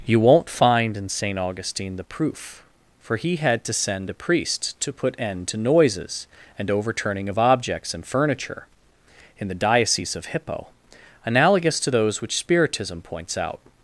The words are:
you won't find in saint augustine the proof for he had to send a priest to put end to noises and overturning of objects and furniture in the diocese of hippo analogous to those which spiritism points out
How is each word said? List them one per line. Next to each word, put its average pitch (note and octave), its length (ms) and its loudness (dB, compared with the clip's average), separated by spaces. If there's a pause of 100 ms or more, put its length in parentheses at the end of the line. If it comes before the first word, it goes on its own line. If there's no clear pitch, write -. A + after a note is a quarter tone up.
you A2+ 140 4
won't C3+ 300 6
find A#2 480 2
in G2 120 -8
saint G2+ 280 -4
augustine F#2+ 600 -6
the F#2 60 -10
proof - 600 -6 (380)
for A2+ 160 -4
he F3 200 -2
had C3 280 2
to A#2 80 -4
send F#2+ 360 -2
a G2 40 -8
priest - 680 -2
to D3 100 -4
put - 280 -4
end F#2+ 300 -4
to - 80 -6
noises A#2 680 2 (300)
and G2+ 120 -4
overturning G2+ 600 -2
of G2 80 -4
objects A#2 560 2
and - 120 -10
furniture - 600 -2 (680)
in G#2+ 100 -6
the F#2 80 -4
diocese G#2 600 2
of E2 120 -8
hippo - 420 -8 (560)
analogous E3 560 4
to C#3+ 100 -2
those A2 320 2
which - 140 -6
spiritism G#2 680 0
points - 360 -8
out E2 220 -4 (240)